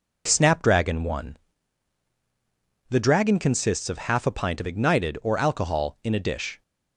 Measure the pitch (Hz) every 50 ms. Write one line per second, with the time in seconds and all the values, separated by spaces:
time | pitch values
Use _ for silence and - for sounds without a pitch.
0 | _ _ _ _ _ - - - 156 151 165 165 - 117 98 90 85 85 82 80
1 | 82 80 78 73 - 65 73 _ _ _ _ _ _ _ _ _ _ _ _ _
2 | _ _ _ _ _ _ _ _ _ _ _ _ _ _ _ _ _ _ 120 127
3 | 104 131 147 185 214 214 208 180 - 143 123 - - 113 92 - - - 90 -
4 | - - 117 123 - - - - - 92 85 - 90 90 87 101 117 151 175 123
5 | 87 78 73 76 - 110 107 95 113 147 - - 98 80 82 76 73 73 - _
6 | _ 113 110 104 92 - 67 - - - - _ _ _ _ _ _ _ _